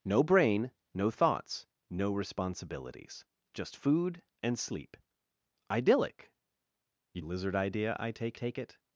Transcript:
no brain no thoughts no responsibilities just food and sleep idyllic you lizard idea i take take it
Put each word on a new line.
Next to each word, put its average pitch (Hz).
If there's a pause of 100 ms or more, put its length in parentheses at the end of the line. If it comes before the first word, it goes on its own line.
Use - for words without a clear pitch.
no 104
brain 127 (240)
no 101
thoughts - (200)
no 98
responsibilities 90 (300)
just -
food 170 (180)
and 120
sleep - (720)
idyllic 156 (800)
you 90
lizard 92
idea 104
i 113
take 117
take 120
it - (180)